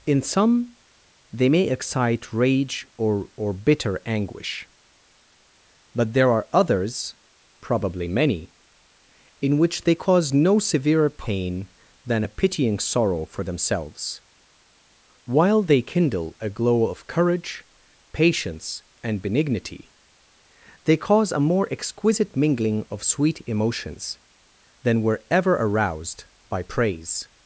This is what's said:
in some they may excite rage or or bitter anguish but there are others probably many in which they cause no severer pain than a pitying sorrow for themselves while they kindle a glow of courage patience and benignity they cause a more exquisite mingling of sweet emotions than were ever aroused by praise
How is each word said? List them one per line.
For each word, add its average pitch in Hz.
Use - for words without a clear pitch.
in 139
some 240
they 127
may 170
excite 123
rage 131
or 107
or 104
bitter 104
anguish -
but 117
there 131
are 113
others 120
probably 95
many 95
in 143
which 170
they 170
cause 165
no 170
severer 151
pain 92
than 113
a 104
pitying 131
sorrow 92
for -
themselves 87
while 180
they 151
kindle 107
a 110
glow 117
of 92
courage 175
patience 123
and 107
benignity 113
they 156
cause 208
a 147
more 180
exquisite -
mingling 113
of 104
sweet -
emotions -
than 113
were 110
ever 180
aroused 101
by 95
praise 87